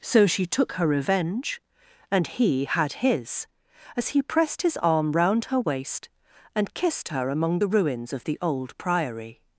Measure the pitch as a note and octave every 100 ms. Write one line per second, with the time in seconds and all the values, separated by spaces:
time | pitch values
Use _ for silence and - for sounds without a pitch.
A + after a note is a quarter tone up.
0 | - A3+ G3+ - F3+ - C4 - E3 C#3+
1 | D#3 F#3+ E3 G#3+ - - _ _ _ _
2 | _ G3 E3+ - A3+ C3 C#3+ F3+ D3 -
3 | C4+ D#3+ A#2 - - _ _ - - -
4 | - C#4+ - D#4 D#4+ - F4 - E3+ D#3+
5 | D3+ D#3 F3 A3+ - C4 G#3 C3+ C3+ -
6 | - _ _ - - G#3+ G#3 - F4+ -
7 | - C#3+ C3 D3 E3 F3 G3 G#3 D#3+ A#2+
8 | A#2+ C3+ - D3 F3 C3+ B2+ - F#3 F3
9 | C#3 A2+ A2+ - _